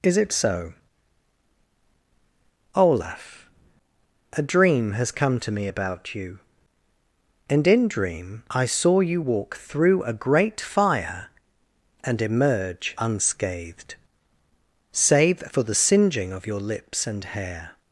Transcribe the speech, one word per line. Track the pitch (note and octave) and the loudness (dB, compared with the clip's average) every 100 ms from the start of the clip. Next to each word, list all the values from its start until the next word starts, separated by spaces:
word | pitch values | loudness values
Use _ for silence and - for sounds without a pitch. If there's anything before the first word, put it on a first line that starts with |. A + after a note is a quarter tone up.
"Is | F#3 F#3 | 2 2
it | G3+ | 0
so? | - A2 F2+ E2 - _ _ _ _ _ _ _ _ _ _ _ _ _ _ _ _ _ _ _ | 0 0 -2 -8 -16 _ _ _ _ _ _ _ _ _ _ _ _ _ _ _ _ _ _ _
Olaf, | - F3+ B2 E2 - - - _ _ _ _ _ _ _ _ _ | 4 4 4 -2 -12 -18 -20 _ _ _ _ _ _ _ _ _
a | - | -6
dream | C#3+ F3+ F#3+ C3+ G#2+ | 0 4 4 4 0
has | G#2 A#2+ | -2 -4
come | - C#3 B2 | -2 0 0
to | - | -2
me | G#2 | -4
about | G2+ F#2+ F#2+ F2+ - | -4 -4 -6 -6 -10
you, | G#2 F#2 F#2+ _ _ _ _ _ _ _ _ _ _ - | -12 -12 -14 _ _ _ _ _ _ _ _ _ _ 0
and | C#3+ D#3+ | 2 6
in | A#3 A3+ | 4 4
dream | - F#2+ E2 F#2 G#2+ _ | -2 -4 -6 -12 -14 _
I | B2+ | -2
saw | B2+ - F3 F#3 | -2 2 2 4
you | F3 F3 | 2 -2
walk | C#3+ A2 - - | 0 -2 -4 -14
through | - C#3+ E3+ F#3+ | -8 2 4 4
a | - | 0
great | A2 B2+ D3 G#3+ - | -4 2 2 2 -4
fire | - - G3+ C3+ E2 F#2+ - _ _ _ _ _ _ _ | -2 2 2 0 -4 -10 -14 _ _ _ _ _ _ _
and | - A2+ | -4 -2
emerge | A2 A#2 C#3 A2 F#2 F2 - - | 0 2 2 0 -4 -8 -10 -6
unscathed, | A2+ G#2 - - G2 F2 E2+ E2+ - - _ _ _ _ _ _ _ _ _ | -4 -2 -4 -2 -6 -6 -12 -18 -20 -20 _ _ _ _ _ _ _ _ _
save | - - C#3+ E3 F3+ - | -2 2 4 4 2 -2
for | - | -2
the | A2+ | -2
singeing | G#2 - G3+ G3+ C3 F#2 | 0 2 4 4 0 -6
of | F#2+ A2+ | -8 -6
your | G#2 | -6
lips | G2+ G#2 _ - | -6 -8 _ -8
and | A#2+ G#2 | -6 -8
hair." | F#2 G#2+ F#2 E2+ E2 - _ | -8 -8 -8 -10 -14 -20 _